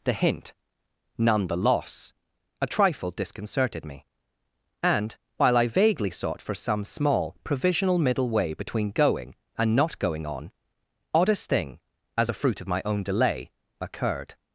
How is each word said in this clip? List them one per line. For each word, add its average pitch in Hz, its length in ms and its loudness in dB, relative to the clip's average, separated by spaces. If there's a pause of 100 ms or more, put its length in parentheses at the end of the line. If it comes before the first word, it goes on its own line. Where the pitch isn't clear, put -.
The 123 100 2
hint, 107 400 0 (640)
none 110 300 4
the 85 100 0
loss, 101 560 0 (460)
a 139 80 0
trifle 165 440 0
disconcerted 107 760 -4
me, 71 200 -12 (800)
and, 113 320 0 (220)
while 123 200 4
I 120 100 4
vaguely 165 440 2
sought 80 300 -4
for - 120 -6
some 104 300 -2
small 101 600 0
provisional 180 540 0
middle 127 320 2
way 98 240 2
between 107 380 -2
going 92 440 0 (220)
and 113 180 2
not 147 240 2
going 80 260 -2
on, 73 260 -8 (640)
oddest 185 360 2
thing, 78 320 -2 (380)
as 117 120 2
a 110 60 -2
fruit 117 280 -2
of 87 80 -8
my 92 180 0
own 104 180 -2
delay, 95 460 -2 (320)
occurred. 90 540 -6 (180)